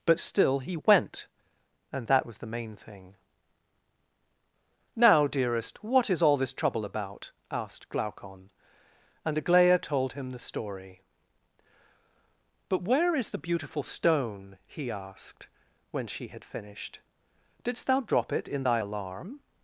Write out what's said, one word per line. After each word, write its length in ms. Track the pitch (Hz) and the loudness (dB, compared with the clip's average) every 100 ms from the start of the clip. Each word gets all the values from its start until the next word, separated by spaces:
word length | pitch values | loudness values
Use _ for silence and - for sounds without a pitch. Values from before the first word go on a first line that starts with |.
But 140 | - 165 | 4 2
still 400 | - - 156 135 | 2 4 4 2
he 180 | 131 | -2
WENT, 520 | 170 - 196 98 - - _ _ _ _ _ _ | 0 6 4 4 -10 -14 _ _ _ _ _ _
and 160 | 139 117 | -8 2
that 200 | 135 127 | 2 2
was 100 | 110 | -10
the 100 | 113 | -8
main 300 | 117 113 107 | -6 -8 -12
thing. 380 | - 101 92 95 _ _ _ _ _ _ _ _ _ _ _ _ _ _ _ _ _ | -14 -16 -16 -20 _ _ _ _ _ _ _ _ _ _ _ _ _ _ _ _ _
"'Now, 320 | - 233 160 147 | 4 6 6 4
dearest, 560 | 139 123 117 - - | 2 2 0 -2 -10
what 260 | 214 262 233 | 2 2 2
is 140 | 165 | 4
all 140 | 156 143 | 4 4
this 160 | 127 | 0
trouble 320 | - 143 110 | 0 -2 0
about?' 460 | 104 107 98 98 - _ _ | -4 -4 -6 -10 -16 _ _
asked 380 | 135 107 - - | -6 -6 -12 -6
Glaucon; 600 | 143 107 - 98 95 95 _ _ _ _ _ _ _ | -4 -4 -6 -14 -14 -20 _ _ _ _ _ _ _
and 120 | 160 151 | -4 -2
Aglaia 420 | 151 180 180 180 | 4 6 6 4
told 340 | - 143 131 | 2 -2 -2
him 180 | 143 131 | -4 -8
the 80 | 123 | -8
story. 640 | - 135 107 95 95 92 _ _ _ _ _ _ _ _ _ _ _ _ _ _ _ _ _ | -8 -6 -6 -8 -12 -18 _ _ _ _ _ _ _ _ _ _ _ _ _ _ _ _ _
"'But 140 | 185 | -4
where 320 | 185 269 349 | 2 2 2
is 160 | 311 226 | 0 -4
the 80 | 165 | -6
beautiful 440 | 170 170 139 156 | -2 -4 -2 -6
stone?' 760 | - - 170 156 120 101 98 95 _ | -6 0 2 2 -2 -6 -14 -20 _
he 240 | - 131 | -8 -6
asked, 560 | 104 95 95 - - - _ _ _ _ | -6 -8 -14 -18 -18 -20 _ _ _ _
when 160 | 143 117 | -6 -6
she 220 | - 113 | -8 -10
had 160 | 117 | -12
finished. 540 | - 120 104 101 - - _ _ _ _ _ _ | -10 -10 -10 -12 -14 -14 _ _ _ _ _ _
'Didst 240 | - 240 - | -4 -2 0
thou 140 | 262 | 0
drop 320 | 220 131 - | 4 0 2
it 160 | 143 - | -4 -2
in 140 | 139 | -2
thy 180 | 127 117 | 2 2
alarm? 640 | 104 104 95 92 170 285 _ _ | 0 -4 -6 -8 -10 -14 _ _